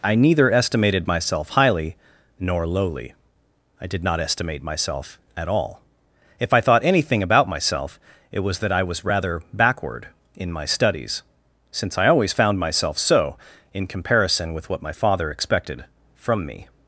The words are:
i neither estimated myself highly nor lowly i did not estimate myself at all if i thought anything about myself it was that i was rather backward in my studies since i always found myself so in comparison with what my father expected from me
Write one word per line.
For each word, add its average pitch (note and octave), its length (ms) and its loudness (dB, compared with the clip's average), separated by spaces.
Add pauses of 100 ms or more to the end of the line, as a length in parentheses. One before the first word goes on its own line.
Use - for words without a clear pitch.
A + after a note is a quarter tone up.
i G#2 120 2
neither C#3 360 6
estimated G#2 540 2
myself E2 440 -2
highly F2+ 460 2 (440)
nor F2+ 260 -2
lowly E2 480 -4 (680)
i - 60 -10
did F2 180 -6
not E2+ 160 0
estimate D#2+ 440 -6
myself D2+ 560 -8 (180)
at E2 100 -6
all F2+ 320 -4 (600)
if B2 140 0
i A#2+ 80 6
thought A#2 220 4
anything D3 380 2
about G#2 260 4
myself D2 520 -4 (320)
it - 80 -6
was F#2+ 200 -2
that G2+ 120 -2
i F#2 100 2
was F2 240 -4
rather F#2+ 380 -2 (100)
backward G#2 540 -2 (280)
in F2+ 160 -6
my D#2 140 -6
studies D#2+ 560 -2 (480)
since - 300 -6
i F#2+ 80 4
always C3 260 4
found G#2 240 2
myself D#2+ 400 -2
so D#2+ 400 2 (380)
in F#2+ 100 -4
comparison F#2 720 0
with D#2 160 -8
what F#2 100 -4
my D#2 100 -8
father F2 400 0
expected D2+ 540 -4 (320)
from G#2 320 -4
me G#1 220 -14 (180)